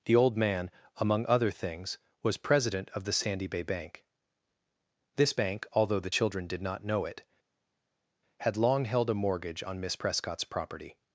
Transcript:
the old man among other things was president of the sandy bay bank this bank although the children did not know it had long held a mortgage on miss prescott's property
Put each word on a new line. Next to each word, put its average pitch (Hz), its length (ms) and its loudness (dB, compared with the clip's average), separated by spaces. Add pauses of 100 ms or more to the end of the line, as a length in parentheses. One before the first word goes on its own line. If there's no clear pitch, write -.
the 117 100 6
old 120 220 6
man 98 340 2 (260)
among 107 280 2
other 120 260 4
things 87 460 -8 (260)
was 107 140 0
president 113 560 0
of 98 100 -4
the 98 100 -2
sandy 95 340 -2
bay 87 160 -4
bank 85 400 -6 (1120)
this 139 180 2
bank 101 420 -2
although 107 260 2
the 92 120 -4
children 101 380 0
did 90 140 -6
not 95 240 -6
know 104 200 0
it - 180 -8 (1200)
had 107 140 0
long 127 280 2
held 117 260 0
a 110 40 2
mortgage 92 500 -2
on 95 160 -6
miss 92 160 -4
prescott's - 500 -4
property 82 520 -8 (180)